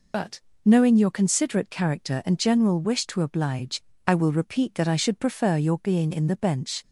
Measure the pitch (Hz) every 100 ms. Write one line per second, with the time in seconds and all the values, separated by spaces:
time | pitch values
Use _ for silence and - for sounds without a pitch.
0 | _ 208 - - _ _ 208 240 247 226
1 | 202 - 190 - 302 196 - - 175 151
2 | - 131 - 175 226 233 220 170 180 247
3 | - 185 156 160 147 131 127 - _ _
4 | - 180 160 151 - - 254 - 165 160
5 | - 208 254 - 220 156 151 165 202 180
6 | 156 170 156 190 196 135 - - -